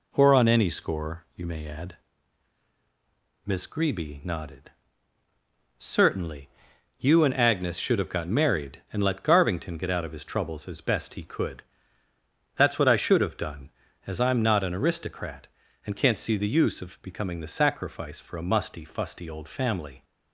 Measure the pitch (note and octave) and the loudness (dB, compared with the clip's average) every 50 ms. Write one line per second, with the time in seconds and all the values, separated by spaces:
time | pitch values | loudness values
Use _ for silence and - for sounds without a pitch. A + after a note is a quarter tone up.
0 | _ _ _ - C#3 C#3 C#3 C3 A#2 A2+ A#2 A#2 G#2+ F2 - - - - D#2+ D#2 | _ _ _ 6 6 8 8 8 8 6 6 6 4 2 0 -4 -4 -4 -4 -2
1 | D#2 D#2+ E2 E2 _ _ _ - F2 E2+ E2 D#2 D#2 D2+ D2+ D#2 F2 F#2 - _ | -4 -6 -8 -10 _ _ _ -8 -6 -6 -6 -6 -6 -8 -8 -8 -10 -10 -12 _
2 | _ _ _ _ _ _ _ _ _ _ _ _ _ _ _ _ _ _ _ _ | _ _ _ _ _ _ _ _ _ _ _ _ _ _ _ _ _ _ _ _
3 | _ _ _ _ _ _ _ _ _ G2+ F#2+ F2+ - - - D3+ E3 D#3 A2+ F2+ | _ _ _ _ _ _ _ _ _ -2 -2 -2 -2 -6 -4 -2 -2 0 0 -2
4 | D#2+ D2+ D2 C#2+ D2+ E2+ E2+ D#2 D#2 C#2+ C#2 - _ - _ _ _ _ _ _ | -4 -6 -8 -8 -4 -4 -4 -4 -4 -10 -12 -18 _ -20 _ _ _ _ _ _
5 | _ _ _ _ _ _ _ _ _ _ _ _ _ _ _ _ - - - - | _ _ _ _ _ _ _ _ _ _ _ _ _ _ _ _ -6 -2 4 4
6 | G3+ D#3 - F#2+ F2 D#2+ D2 C#2+ D2 _ _ _ _ _ _ _ _ _ _ _ | 4 4 4 0 -4 -4 -6 -10 -14 _ _ _ _ _ _ _ _ _ _ _
7 | - C3 D#3+ E3 D#3 C3+ C3 B2+ B2 A#2 A2 F2+ F2+ F2+ E2+ - - - B2 G2 | 4 4 6 6 6 4 4 4 2 2 2 2 -2 -4 -4 -4 0 0 0 0
8 | F2+ - - F2 D#2+ E2+ G#2 C#3 D#3 C#3 G2 D#2 C#2+ C#2 - - _ _ - G#2 | 0 -2 -2 -4 -2 0 0 2 2 2 2 0 -2 -6 -12 -18 _ _ -4 0
9 | G2+ G2 F#2 - - - E3 F#3 E3+ A#2+ F#2 D#2+ - - E2+ D#2+ F#2 F2 F#2 F2 | 0 0 -2 -2 2 4 4 4 4 2 0 -2 -4 -8 -6 -4 -2 -2 -2 -2
10 | D#2+ D#2 D#2 D2+ - - - A2 F2+ D#2+ D#2+ D2+ - - E2 - _ - G#2+ E2+ | -2 -4 -8 -10 -12 -6 -4 -4 -4 -4 -6 -8 -8 -10 -12 -6 _ -2 -2 -2
11 | - - - - D#2+ _ - - G2 D2+ C#2 - _ _ _ _ _ _ _ _ | -2 -8 -10 -12 -12 _ -4 -4 -4 -4 -4 -10 _ _ _ _ _ _ _ _
12 | _ _ _ _ _ _ _ _ _ _ _ - C#3 C#3+ - - C#3+ C3 A#2+ G#2+ | _ _ _ _ _ _ _ _ _ _ _ 2 2 2 2 2 2 4 4 2
13 | - - G3+ - G#2 E2+ - - E2+ D2+ D2 C#2+ C#2 - _ _ _ _ _ _ | 4 2 4 4 4 0 -2 -6 -6 -6 -6 -10 -14 -18 _ _ _ _ _ _
14 | _ - F#2+ F2+ B2 B2+ B2+ A#2+ G#2+ A2+ G#2+ G2+ F#2+ F2+ F2+ F#2+ A#2+ E3+ E3 - | _ -8 -2 0 0 2 2 2 2 4 2 2 2 0 -2 0 0 0 -2 -2
15 | - - - - - D#2 C#2 - - _ _ _ _ _ _ _ _ - G2+ - | -8 -10 -10 -8 -10 -10 -10 -12 -18 _ _ _ _ _ _ _ _ -8 -2 2
16 | - B2+ A2 - - - A2 G2 G#2 G#2 B2 D#3+ D3+ A2+ - - F2+ F2 - _ | 2 2 2 2 0 0 0 0 0 2 2 4 2 2 0 -4 -8 -10 -12 _
17 | - F#2 - - G#2 F#2 E2+ E2 E2 D#2 - - D3 C#3+ - - F#2+ D#2+ - - | -14 -14 -6 -4 -4 -4 -4 -6 -6 -6 0 2 2 2 2 -2 -10 -8 -8 -10
18 | E2 D2+ D2+ - - - - E2 E2 F2+ A2 G#2+ - - - E2+ D#2 - - - | -10 -10 -10 -14 -14 -10 -8 -6 -2 0 0 0 0 -2 -10 -12 -14 -8 -6 -6
19 | G#2 - - - F2 D#2+ D#2 D#2 D#2+ - - - C3 B2 G#2+ F2 D#2 C#2+ C#2 C#2 | -6 -6 -6 -10 -10 -10 -8 -10 -10 -10 -6 -2 -2 -2 -2 -2 -6 -10 -14 -18
20 | _ _ _ _ _ _ | _ _ _ _ _ _